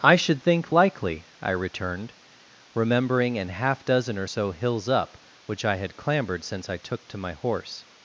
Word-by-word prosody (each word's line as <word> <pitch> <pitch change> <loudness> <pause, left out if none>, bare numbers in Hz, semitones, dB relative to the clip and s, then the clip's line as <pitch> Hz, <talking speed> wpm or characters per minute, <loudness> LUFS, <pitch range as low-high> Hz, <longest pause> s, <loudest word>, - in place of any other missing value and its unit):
"'I 175 - +11
should 165 -5 +3
think 170 -1 +3
likely,' 100 - +4
I 100 - -1
returned, 95 +2 -4 0.6
remembering 120 +1 +2
an 95 -3 -3
half 130 +9 0
dozen 125 -4 +2
or 95 0 -4
so 100 0 -2
hills 115 0 -2
up - - +1 0.3
which 105 +1 -5
I 105 -2 +3
had 95 0 -7
clambered 115 - -1
since 95 0 -7
I - - -4
took - - -8
to 105 - -11
my 90 -3 -6
horse. 75 - -4
110 Hz, 180 wpm, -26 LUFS, 95-130 Hz, 0.6 s, I